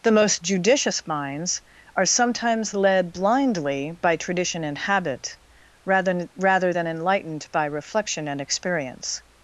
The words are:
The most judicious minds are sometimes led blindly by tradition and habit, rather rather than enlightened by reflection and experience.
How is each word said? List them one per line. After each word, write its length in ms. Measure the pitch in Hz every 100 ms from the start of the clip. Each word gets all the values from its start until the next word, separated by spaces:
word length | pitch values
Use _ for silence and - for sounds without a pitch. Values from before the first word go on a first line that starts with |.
The 160 | 233 214
most 240 | 208 -
judicious 640 | 170 190 180 277 - - -
minds 540 | 151 139 143 180 - _ - - -
are 100 | 185
sometimes 640 | - 240 - 233 226 214
led 400 | 202 196 190 180
blindly 760 | 175 196 254 269 190 143 139 143
by 260 | 170 180 160
tradition 480 | - 180 180 170
and 140 | 151 143
habit, 580 | - 196 165 123 - - _ - - _
rather 460 | - 190 185 180 170 -
rather 360 | 190 190 180
than 180 | 175 165
enlightened 600 | 165 170 196 160 151 -
by 140 | 170 147
reflection 600 | 147 - 214 208 - 151
and 140 | 143
experience. 840 | 139 - 185 175 131 - - - _ _